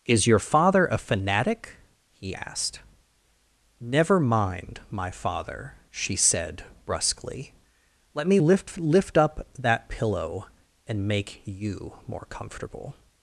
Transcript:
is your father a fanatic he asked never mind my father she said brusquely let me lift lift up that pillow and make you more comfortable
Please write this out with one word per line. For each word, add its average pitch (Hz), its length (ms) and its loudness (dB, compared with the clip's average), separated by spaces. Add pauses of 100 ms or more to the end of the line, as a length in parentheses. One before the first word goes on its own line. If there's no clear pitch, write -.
is 117 180 4
your 110 140 6
father 180 480 4
a 110 100 -2
fanatic 104 760 -2 (400)
he 95 200 -10
asked - 500 -8 (960)
never 160 400 2
mind 110 580 0 (100)
my 92 220 -6
father 87 640 -6 (140)
she - 280 -6
said 82 460 0 (200)
brusquely - 720 -6 (600)
let 151 140 -2
me 196 140 6
lift 180 400 2
lift 165 380 4
up - 360 2
that 120 360 0
pillow 92 580 -4 (400)
and 101 200 -4
make 101 380 -4
you 98 480 -8 (140)
more - 200 -10
comfortable - 680 -12 (260)